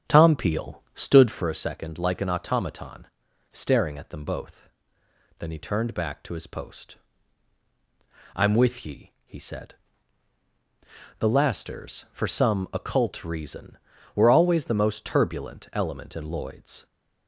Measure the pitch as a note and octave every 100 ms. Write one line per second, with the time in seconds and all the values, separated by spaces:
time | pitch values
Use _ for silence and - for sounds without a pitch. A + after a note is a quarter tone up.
0 | _ D3+ E3 D3+ F2 D#2 - - _ -
1 | - C3+ A#2+ - F2 D#2 - D2+ D#2+ D#2+
2 | F2+ F#2 F#2 F2 - B2 E2+ - C2+ -
3 | - _ _ _ _ - - B2+ E2 C#2+
4 | - D#2 D2+ D#2 - _ _ _ _ _
5 | _ _ _ _ D#2+ D#2+ - G#2 A#2 G#2+
6 | D#2+ C#2+ - E2 - - - - - -
7 | _ _ _ _ _ _ _ _ _ _
8 | _ _ - F2+ G2+ G#2+ B2 - D#2 B1+
9 | - _ _ F2 - C2 - - _ _
10 | _ _ _ _ _ _ _ _ _ -
11 | - _ A2 B2+ D3 - - A#1 - -
12 | - - G#2 - B2 G2+ F#2 - - C3+
13 | A#2 - E2 E2 D2+ - - - _ _
14 | - - A2+ C#3 F3 E3+ - G#2+ G#2+ -
15 | - D3 F#2+ D#2 C2 - - G#2+ F2+ C#2+
16 | C2+ E2 D2+ D#2 C2 - - - - _
17 | _ _